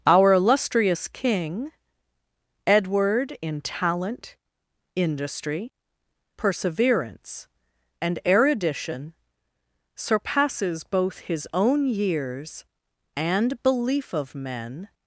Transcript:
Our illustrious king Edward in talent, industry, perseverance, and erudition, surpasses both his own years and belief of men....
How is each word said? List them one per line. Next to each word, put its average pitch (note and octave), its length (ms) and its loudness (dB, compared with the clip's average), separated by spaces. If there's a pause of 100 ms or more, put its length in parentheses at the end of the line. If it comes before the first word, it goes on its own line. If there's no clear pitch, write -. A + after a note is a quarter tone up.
Our F#3+ 260 8
illustrious G3 720 2
king G#3 640 -4 (960)
Edward G3+ 760 2
in D#3 180 -4
talent, F3+ 760 -4 (600)
industry, D#3 760 -4 (640)
perseverance, F#3 1120 -2 (540)
and E3+ 240 -2
erudition, F3 880 0 (840)
surpasses - 880 -2
both F#3 360 0
his D#3+ 340 -4
own C4+ 340 2
years D#3+ 760 -4 (500)
and G3 480 0
belief C4 500 0
of C#3+ 220 -4
men.... C3 540 -8 (160)